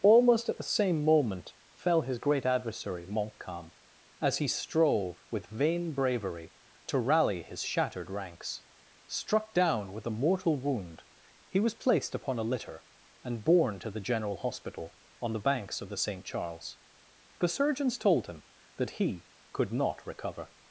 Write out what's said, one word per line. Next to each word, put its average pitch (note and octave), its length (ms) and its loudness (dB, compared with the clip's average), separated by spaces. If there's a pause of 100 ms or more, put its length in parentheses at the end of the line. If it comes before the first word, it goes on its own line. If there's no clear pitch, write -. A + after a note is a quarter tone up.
Almost A#3 460 8
at - 80 -4
the - 60 -10
same E3+ 420 2
moment C3 480 2 (220)
fell E3+ 260 2
his B2 160 -2
great C#3+ 280 0
adversary, A2+ 600 -2
Montcalm, F#2+ 640 -4 (480)
as C#3 200 0
he D3 80 0
strove A#2 840 0
with A2 180 -4
vain D#3+ 460 -2
bravery G2+ 600 -2 (340)
to C#3+ 100 -2
rally A#2+ 460 2
his - 180 -10
shattered F#2 480 -4
ranks. F#2+ 540 -8 (420)
Struck - 480 -2
down A#2+ 400 2
with G#2+ 140 -6
a A#2 40 -2
mortal D#3 460 2
wound, A#2 460 -4 (440)
he - 120 0
was A3 160 2
placed - 400 0
upon B2 240 -2
a A2+ 40 -2
litter A2 400 -4 (400)
and A#2+ 200 -4
borne C#3 360 4
to G#2+ 120 -6
the G#2 80 -6
General G#2+ 380 -2
Hospital - 580 -8 (240)
on A2+ 140 -2
the A2 60 -2
banks A2+ 420 -2
of G2 80 -10
the G2 80 -6
Saint F#2 280 -4
Charles. E2+ 520 -8 (640)
The F3+ 80 2
surgeons C#4 500 0
told E3 280 2
him E2 160 -12 (360)
that B2 140 -2
he A2+ 360 -2 (240)
could A2 200 -2
not A#2 360 -2
recover. F2 440 -8 (180)